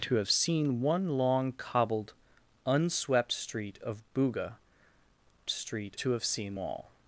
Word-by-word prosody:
To 125 - +1
have 105 -4 0
seen 150 -7 +4
one 160 +1 +1
long, 130 0 +2
cobbled, 115 -4 -1 0.5
unswept 135 -3 +3
street 105 -3 -4
of 110 -1 -7
Buga 135 -2 0 1.0
street 105 -3 -4
to 130 - -1
have 120 -1 -1
seen 100 -4 0
all. 95 - -8
125 Hz, 125 wpm, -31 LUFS, 110-135 Hz, 1.0 s, seen